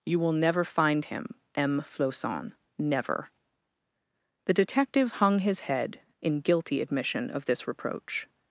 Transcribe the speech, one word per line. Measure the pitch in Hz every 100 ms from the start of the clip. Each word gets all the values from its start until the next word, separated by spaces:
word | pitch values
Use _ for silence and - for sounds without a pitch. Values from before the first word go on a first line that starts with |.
You | - 170
will | 165
never | 156 160 170
find | 170 - 156 151
him, | 147 110 - - _
M. | - 143 143
Floçon, | 156 - 135 - 117 80 - - _ -
never." | 151 135 - - - _ _ _ _ _ _ _ _ _ _ _
The | -
detective | 185 196 269 277 277 247
hung | - 196 202
his | 196 190
head | - 135 113 - _ _
in | 165 147
guilty | 143 170 - 139
admission | - 139 - - 123
of | 139
this | - 123 -
reproach. | - - - - - - _ _